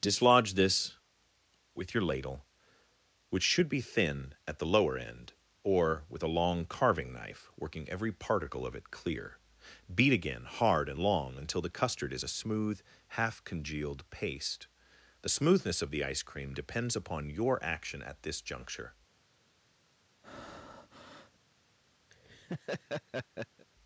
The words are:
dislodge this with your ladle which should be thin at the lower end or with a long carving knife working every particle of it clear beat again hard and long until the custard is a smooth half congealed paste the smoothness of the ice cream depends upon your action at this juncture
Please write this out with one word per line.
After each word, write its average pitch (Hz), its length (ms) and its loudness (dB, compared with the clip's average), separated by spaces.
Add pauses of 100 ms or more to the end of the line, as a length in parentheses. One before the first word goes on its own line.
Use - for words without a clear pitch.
dislodge 117 540 8
this - 420 4 (760)
with - 180 -6
your 117 80 4
ladle 67 420 -2 (840)
which 92 140 0
should 165 260 4
be 139 120 0
thin 71 520 0 (140)
at 80 100 -8
the 85 80 -2
lower 85 320 6
end 58 360 -12 (280)
or 82 480 4
with 80 140 -6
a 82 140 2
long 87 280 2
carving 76 480 0
knife 53 420 -14
working 76 320 -8
every 107 240 -2
particle 78 540 -2
of 62 80 -6
it - 160 -14
clear - 480 -6 (560)
beat 123 180 4
again 69 340 0
hard 80 440 4
and 73 100 -6
long 78 400 0
until 82 240 -4
the 82 80 -4
custard - 440 -2
is 64 100 -6
a - 80 -6
smooth 107 540 -2 (240)
half - 360 -4
congealed 73 680 -6
paste - 560 -8 (560)
the - 80 -2
smoothness 151 500 4
of 78 80 -2
the 71 160 -2
ice 69 160 -2
cream 69 340 -10
depends 117 440 -4
upon 78 320 -4
your 113 340 0
action 78 400 -6
at 64 200 -14
this 78 180 -6
juncture - 560 -12 (4000)